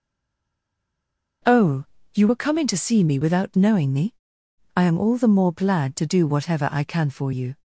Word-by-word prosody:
Oh, 195 - +4 0.3
you 210 0 +4
were 245 - +3
coming 300 +4 -1
to 200 -5 -1
see 210 +5 +2
me 145 -4 +1
without 180 +8 -1
knowing 190 -8 +3
me? 170 - -2 0.6
I 180 - +3
am 170 -1 +2
all 225 +5 +1
the 245 -2 +2
more 190 -4 +4
glad 175 -7 -1
to 165 - -2
do 175 0 +2
whatever 145 0 -2
I 145 0 -1
can 155 -2 -3
for 135 0 -6
you." 130 0 -6
175 Hz, 180 wpm, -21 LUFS, 145-205 Hz, 0.6 s, Oh